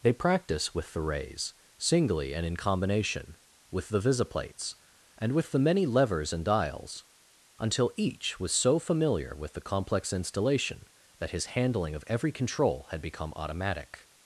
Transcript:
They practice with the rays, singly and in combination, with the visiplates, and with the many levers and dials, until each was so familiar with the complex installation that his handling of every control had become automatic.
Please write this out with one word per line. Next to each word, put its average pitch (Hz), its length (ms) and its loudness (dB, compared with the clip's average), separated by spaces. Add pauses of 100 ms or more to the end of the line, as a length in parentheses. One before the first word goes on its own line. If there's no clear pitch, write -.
They 131 100 6
practice 175 600 0
with - 200 -4
the 82 80 -2
rays, 73 520 -4 (240)
singly 90 560 2
and 82 120 -2
in 85 120 -2
combination, 95 800 0 (320)
with 92 200 -4
the 104 100 2
visiplates, - 760 -2 (420)
and 117 160 -2
with 160 180 0
the 143 80 2
many 175 260 4
levers 110 480 2
and 85 100 -2
dials, 95 600 0 (560)
until 117 360 2
each - 440 -2
was 90 120 -2
so 143 280 4
familiar 123 560 0
with 73 180 -8
the 85 80 -6
complex - 500 -2
installation 101 760 -2 (340)
that - 100 -4
his 87 180 -4
handling 110 460 0
of 76 140 -6
every 120 240 0
control 117 580 0
had 85 120 -6
become 78 340 -6
automatic. 80 720 -6 (180)